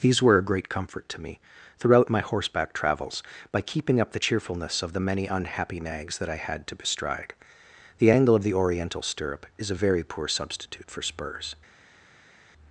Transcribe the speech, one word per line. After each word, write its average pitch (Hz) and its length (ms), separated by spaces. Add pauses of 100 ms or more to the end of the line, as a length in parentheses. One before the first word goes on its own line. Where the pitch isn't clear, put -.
These 127 200
were 117 160
a 92 60
great 98 240
comfort - 420
to - 120
me - 180 (400)
throughout 120 300
my 110 100
horseback 85 540
travels, - 500 (280)
by 104 100
keeping 139 380
up 107 120
the - 80
cheerfulness 90 680
of 85 100
the 95 60
many 95 280
unhappy 92 520
nags 80 380
that 87 120
I 78 80
had 76 300
to - 80
bestride; - 580 (680)
the 113 120
angle 123 240
of 104 100
the 104 100
Oriental 87 480
stirrup - 440 (120)
is 104 120
a 95 60
very 90 300
poor - 240
substitute - 600
for - 120
spurs. - 540 (1160)